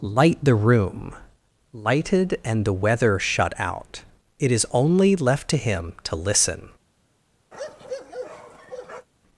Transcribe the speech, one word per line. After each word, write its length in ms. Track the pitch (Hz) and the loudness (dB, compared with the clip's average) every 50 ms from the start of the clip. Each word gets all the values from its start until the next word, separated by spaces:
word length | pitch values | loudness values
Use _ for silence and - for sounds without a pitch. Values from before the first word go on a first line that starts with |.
| - | -8
Light 360 | 101 104 123 147 170 - - | -2 2 4 4 4 4 2
the 140 | - 139 120 | 2 2 4
room!" 580 | 107 104 117 123 113 98 90 - - 92 90 - - - - _ _ _ _ _ _ _ _ - | 4 4 4 4 4 2 -2 -4 -10 -12 -12 -14 -16 -20 -20 _ _ _ _ _ _ _ _ -18
lighted 680 | 113 104 110 127 151 165 - 202 185 190 180 180 - - | -4 -2 0 0 0 0 0 0 0 2 0 -4 -6 -4
and 220 | 120 113 110 104 | -2 -2 0 0
the 80 | 107 95 | 0 -2
weather 460 | 92 98 104 117 120 127 110 98 92 | 0 0 0 2 2 2 2 2 2
shut 340 | - - - - 92 85 - - | -2 -2 0 0 0 -2 -2 -4
out, 420 | 101 90 90 - - _ - - - - _ _ _ _ _ _ | -6 -6 -6 -8 -14 _ -20 -20 -20 -20 _ _ _ _ _ _
it 120 | 147 127 | 0 0
is 140 | 123 110 - - | 2 0 0 0
only 440 | - 123 135 156 175 185 190 196 196 | 0 2 2 4 4 4 4 4 4
left 320 | 175 143 120 135 147 - - | 2 2 0 0 0 -2 -2
to 80 | - | -2
him 360 | 139 - 117 101 82 85 85 - - _ | -2 0 -2 -2 -2 -6 -10 -14 -14 _
to 100 | - 87 | -8 -6
listen. 540 | 80 82 98 104 - - - 82 78 - - - _ _ _ _ _ _ _ _ _ _ _ _ _ _ _ - - - 302 - - - - 508 539 - - 698 508 - - 640 - - 494 - - - - 508 494 494 - 640 554 - _ _ _ _ _ _ | -4 -2 0 2 2 2 0 -2 -8 -14 -20 -20 _ _ _ _ _ _ _ _ _ _ _ _ _ _ _ -16 -16 -16 -16 -16 -20 -14 -12 -12 -12 -12 -14 -14 -12 -12 -12 -14 -20 -20 -20 -20 -20 -18 -16 -16 -16 -16 -16 -18 -18 -18 _ _ _ _ _ _